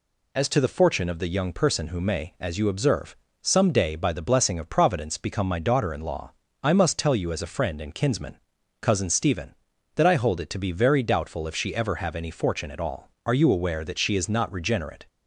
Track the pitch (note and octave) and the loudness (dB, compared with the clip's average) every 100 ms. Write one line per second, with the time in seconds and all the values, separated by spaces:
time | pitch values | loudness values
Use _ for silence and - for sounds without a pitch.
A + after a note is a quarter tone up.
0 | _ _ _ A#2+ C#3 D3+ B2+ - F3+ - | _ _ _ -4 0 2 0 4 4 4
1 | F2 E2+ F2+ F#2+ F#2 - D3 - D#2 F2+ | -2 -2 -2 -2 -2 0 0 0 -4 -2
2 | F#2+ F2 D#2 _ F2 E2+ G#2+ F#2+ C#3 F2+ | -2 -2 -6 _ -6 0 0 2 0 0
3 | - - _ _ - F#3 F#3+ A2 E2 D#2+ | -4 -20 _ _ 0 2 4 2 0 0
4 | F2+ E2 E2 B2+ - F2 D#2+ - D#3+ F2 | -2 -2 0 2 2 -4 -2 2 2 2
5 | D2+ - G#2 A2 F#2+ F2 E2 B2+ G2 D2 | -6 -6 -6 -2 -2 0 0 0 0 -6
6 | D#2+ C#2 - _ _ _ C#3 F#3+ F3 - | -6 -8 -10 _ _ _ 2 4 4 2
7 | D3+ A#2+ E2+ D#2+ F2+ - A2+ D2+ D#2 - | 2 2 0 -4 -6 -2 -4 -4 -10 -2
8 | D3 G#2+ C2 - _ _ _ _ - G2+ | 0 0 -6 -12 _ _ _ _ 0 0
9 | F#2+ - D#3 F#2 C#2+ _ _ _ _ - | 0 0 0 0 -6 _ _ _ _ 2
10 | D#3+ D3+ A2+ F2 D#2+ G2 F#2+ F2 A#2+ D3 | 4 4 2 0 -4 -4 -4 2 2 2
11 | A2 G2 E2 E2+ D#2+ - G2 G2 G#2+ E2+ | 2 0 -2 -6 -6 -4 -4 -2 -2 -2
12 | F2 E2 E2 - C#3 F#2+ D2+ C#2+ E2 C2+ | -4 -4 -6 -2 -2 -2 -8 -6 -6 -6
13 | - _ - C3 D#3 F2+ F2 D#2+ D2+ - | -16 _ -2 4 4 4 0 -2 -6 -4
14 | - G2 F2 A2 A2+ F#2 E2+ A2 D2 - | 0 0 0 -2 -2 -4 -2 -2 -2 -12
15 | - _ | -20 _